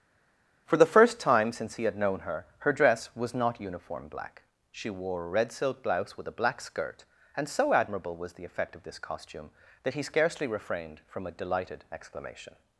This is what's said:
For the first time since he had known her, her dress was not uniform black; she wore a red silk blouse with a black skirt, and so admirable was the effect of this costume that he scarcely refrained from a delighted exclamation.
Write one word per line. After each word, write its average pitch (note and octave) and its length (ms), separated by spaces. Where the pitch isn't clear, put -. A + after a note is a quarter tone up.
For D#3+ 120
the D#3+ 140
first A#3+ 280
time A#2 320
since A2+ 240
he A#2 80
had G2+ 120
known G2 240
her, E2+ 240
her D3 140
dress C3+ 420
was A#2 220
not A#2+ 240
uniform F2 480
black; - 340
she - 180
wore F#2 360
a - 20
red A2+ 240
silk C3 320
blouse G2 320
with D#2+ 100
a D2+ 80
black A#2 260
skirt, - 440
and D3+ 120
so C#4+ 240
admirable G2+ 440
was F2 160
the F#2 120
effect - 300
of E2 80
this - 160
costume - 540
that C3 100
he D3 80
scarcely D#3 460
refrained F2 580
from F#2+ 180
a F2 80
delighted F2+ 600
exclamation. - 640